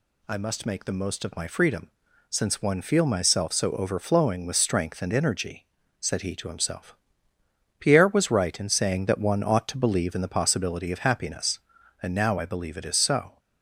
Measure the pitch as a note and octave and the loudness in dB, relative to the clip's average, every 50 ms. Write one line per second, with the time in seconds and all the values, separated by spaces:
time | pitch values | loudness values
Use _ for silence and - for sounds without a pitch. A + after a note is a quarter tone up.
0 | _ _ _ _ _ - A2 G2+ G2+ A2+ A2 - - A#2 G2+ F#2+ - - G2 F#2 | _ _ _ _ _ -8 -6 -4 -4 -6 -6 -6 -4 -6 -6 -6 -6 -6 -4 -4
1 | F#2+ G2+ - - - - - - E2+ E2 - - F3 D#3+ A2+ E2+ - _ _ _ | -4 -4 -4 -6 -8 -8 -6 -8 -10 -8 -2 0 0 0 0 -4 -10 _ _ _
2 | _ _ _ _ _ _ - - A#2 G2+ - - - G2+ F#2+ F#2 - - D3+ D#3+ | _ _ _ _ _ _ -4 -2 -2 -2 -2 -2 -2 -2 -2 -2 -2 2 2 2
3 | E3 C#3+ G#2+ F2+ F#2 - - G2+ E2+ - - - - F#2 - - G2 F#2 G2 F2 | 4 2 0 2 2 2 2 2 0 -2 -2 -2 -2 -2 0 -2 -2 -2 -4 -6
4 | - - E3 E3+ D#3+ A#2+ F2+ F2+ F2 F2 F2 - - - - G2+ E2 E2 - - | 0 2 4 4 4 4 0 -2 -4 -2 0 0 0 2 0 0 0 -2 -6 -6
5 | F#2+ F2+ G#2 C3 D#3+ D3 F#2+ - - - - - _ _ _ _ _ _ _ _ | -4 0 0 2 2 0 -2 -2 -6 -10 -10 -14 _ _ _ _ _ _ _ _
6 | - - - F2 - F2+ E2 - - E2 E2 D#2+ - - D#2+ - - - - _ | -4 -4 -4 -2 -4 -6 -8 -6 -10 -12 -6 -6 -4 -6 -6 -10 -12 -20 -20 _
7 | _ _ _ _ _ _ _ _ _ _ _ _ _ _ _ _ - D3 C#3+ D#3 | _ _ _ _ _ _ _ _ _ _ _ _ _ _ _ _ 6 8 8 8
8 | F3+ G3 G3+ G#3 F#3 - A#2 G2+ F2+ E2 - - G2+ G2+ - - A2 G2 F#2 F#2 | 8 6 4 0 2 4 4 4 4 2 -2 -6 -4 -2 0 2 2 2 2 0
9 | F#2+ G#2+ - - G#2 G#2 G2+ G2+ G2+ G#2 A2 A2+ - - - C3 B2+ A#2 G2 F2+ | 2 0 0 2 2 2 2 2 2 4 2 2 2 0 -4 0 0 2 2 2
10 | E2+ F2+ - F#2 F#2 F#2 - G2+ E2+ - - G2 F#2 F2+ E2+ F2 F#2 F2 F2+ - | 0 0 -2 -4 -4 -2 -2 0 0 2 0 0 -2 -2 -4 -4 -4 -6 -6 0
11 | - C3+ A#2+ - F#2+ D#2 D2+ - - - - - _ _ _ _ _ - _ _ | 0 0 0 0 -4 -10 -8 -6 -6 -6 -6 -6 _ _ _ _ _ -20 _ _
12 | - F#2 F2+ G2+ G#2+ A2+ G2+ F2 E2+ F2+ G2 F2+ F2 D#2+ D#2+ F#2+ D#2 D#2 D2 - | -6 -4 0 0 2 2 0 -2 -4 -6 -6 -6 -6 -8 -8 -10 -8 -4 0 0
13 | - - C#3+ B2 - - _ _ _ _ _ _ | 2 2 0 -2 -2 -8 _ _ _ _ _ _